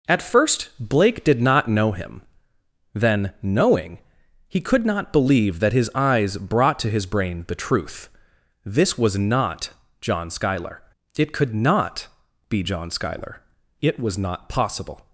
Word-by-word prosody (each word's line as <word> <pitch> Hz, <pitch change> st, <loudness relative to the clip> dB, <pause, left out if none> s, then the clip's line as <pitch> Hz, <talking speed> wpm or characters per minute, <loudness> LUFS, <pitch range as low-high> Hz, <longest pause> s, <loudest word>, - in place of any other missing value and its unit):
At 175 Hz, +2 st, +3 dB
first 245 Hz, +6 st, +3 dB
Blake 150 Hz, -, +3 dB
did 145 Hz, -7 st, +4 dB
not 130 Hz, +1 st, +4 dB
know 110 Hz, 0 st, +2 dB
him.... 95 Hz, -2 st, -11 dB, 0.7 s
Then, 105 Hz, -3 st, +1 dB
knowing, 100 Hz, 0 st, +1 dB, 0.5 s
he 190 Hz, -, -2 dB
could 240 Hz, +7 st, +1 dB
not 205 Hz, -3 st, -2 dB
believe 130 Hz, -, +3 dB
that 105 Hz, +1 st, +2 dB
his 125 Hz, -3 st, +2 dB
eyes 115 Hz, -8 st, +2 dB
brought 115 Hz, +7 st, +2 dB
to 115 Hz, -, -2 dB
his 105 Hz, -2 st, -1 dB
brain 90 Hz, -3 st, -3 dB
the -, -, -5 dB
truth.... -, -, -3 dB, 0.6 s
This 160 Hz, -, +2 dB
was 110 Hz, -5 st, +1 dB
not 115 Hz, +7 st, -1 dB, 0.3 s
John 85 Hz, 0 st, -3 dB
Schuyler. 85 Hz, +2 st, -5 dB, 0.3 s
It 150 Hz, 0 st, 0 dB
could 140 Hz, -7 st, -1 dB
not 110 Hz, -, +1 dB, 0.4 s
be 110 Hz, -4 st, -1 dB
John 85 Hz, -2 st, -5 dB
Schuyler. -, -, -7 dB, 0.4 s
It 155 Hz, -1 st, 0 dB
was 110 Hz, -5 st, -3 dB
not 95 Hz, -2 st, -6 dB
possible. -, -, -4 dB
110 Hz, 145 wpm, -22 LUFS, 100-140 Hz, 0.7 s, did